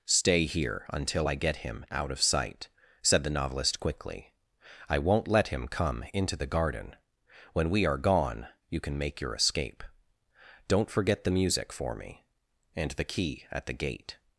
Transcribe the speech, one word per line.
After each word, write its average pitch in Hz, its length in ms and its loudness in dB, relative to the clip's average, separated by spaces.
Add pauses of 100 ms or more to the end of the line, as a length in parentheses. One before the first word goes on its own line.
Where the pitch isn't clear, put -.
"Stay 85 400 4
here 71 440 -2
until 73 400 0
I - 80 2
get - 240 0
him - 320 -8
out 69 220 -4
of 67 100 -4
sight," - 480 0 (320)
said 76 220 4
the 76 80 0
novelist 67 480 -2
quickly. - 560 -6 (520)
"I 73 120 2
won't 95 280 2
let 104 200 4
him 64 200 -4
come 65 360 -2 (100)
into 95 220 0
the 69 100 -4
garden. 69 500 -2 (580)
When 82 180 2
we 101 120 4
are 71 140 2
gone, 67 500 2 (220)
you 80 100 -2
can 71 160 -4
make 73 240 -4
your 62 140 -4
escape. - 480 -2 (880)
Don't 101 240 2
forget 101 320 2
the 92 80 2
music 92 420 2
for 60 220 -6
me, 50 280 -14 (520)
and 78 180 -2
the - 120 -4
key 76 480 -4
at - 140 -6
the 62 60 -6
gate." - 440 -6 (220)